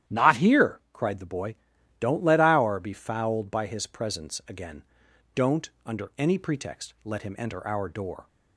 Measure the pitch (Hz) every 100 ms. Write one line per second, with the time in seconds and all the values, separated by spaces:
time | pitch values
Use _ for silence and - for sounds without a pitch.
0 | _ 104 143 135 190 285 - - _ -
1 | 110 98 90 90 101 110 _ _ _ _
2 | 113 156 170 156 160 156 113 98 101 95
3 | - 113 113 110 101 110 107 110 - -
4 | 110 87 78 - - 95 85 73 _ _
5 | _ _ _ - 127 160 - _ - 110
6 | 98 - 147 190 185 139 - - - _
7 | 104 104 101 98 117 92 - 104 95 101
8 | 95 - - _ _